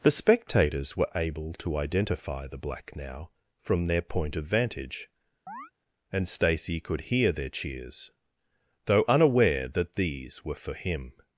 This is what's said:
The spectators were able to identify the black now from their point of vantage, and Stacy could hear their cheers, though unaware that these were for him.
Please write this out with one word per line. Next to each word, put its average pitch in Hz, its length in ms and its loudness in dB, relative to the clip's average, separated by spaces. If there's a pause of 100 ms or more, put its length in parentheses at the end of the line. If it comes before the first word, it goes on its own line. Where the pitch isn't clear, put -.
The 151 80 6
spectators 76 840 2
were 87 160 2
able 80 400 -2
to 76 240 -4
identify 76 720 -2
the 69 100 -10
black 69 380 -8
now 69 340 -10 (300)
from 87 260 0
their 85 160 2
point 78 340 -2
of 78 100 -2
vantage, 104 640 -2 (1040)
and 95 160 0
Stacy 82 500 0
could 78 240 -6
hear 123 280 2
their 71 180 -6
cheers, 64 640 -10 (760)
though 104 220 6
unaware 120 600 4
that 87 260 -2
these 69 480 -2
were - 160 -6
for 73 140 -8
him. 69 400 -6 (240)